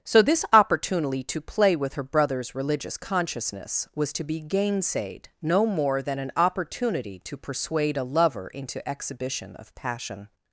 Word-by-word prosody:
So 225 Hz, -, +8 dB
this 315 Hz, +8 st, +3 dB
opportunity 170 Hz, -10 st, +5 dB
to 160 Hz, -, -4 dB
play 195 Hz, +4 st, +3 dB
with 140 Hz, -3 st, -3 dB
her 140 Hz, -, -4 dB
brother's 135 Hz, -3 st, 0 dB
religious 140 Hz, +2 st, -3 dB
consciousness 125 Hz, -, -2 dB
was 150 Hz, -1 st, -1 dB
to -, -, -3 dB
be 155 Hz, +1 st, -5 dB
gainsayed 195 Hz, +4 st, -1 dB
no 180 Hz, +7 st, +3 dB
more 145 Hz, -10 st, 0 dB
than 135 Hz, 0 st, -4 dB
an 135 Hz, -1 st, -5 dB
opportunity 175 Hz, -, 0 dB
to 145 Hz, -, -9 dB
persuade 145 Hz, +2 st, -2 dB
a 130 Hz, -, -1 dB
lover 135 Hz, -, +1 dB
into 135 Hz, -2 st, -9 dB
exhibition 135 Hz, -2 st, -5 dB
of -, -, -19 dB
passion. 115 Hz, -5 st, -7 dB
145 Hz, 155 wpm, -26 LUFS, 130-175 Hz, -, So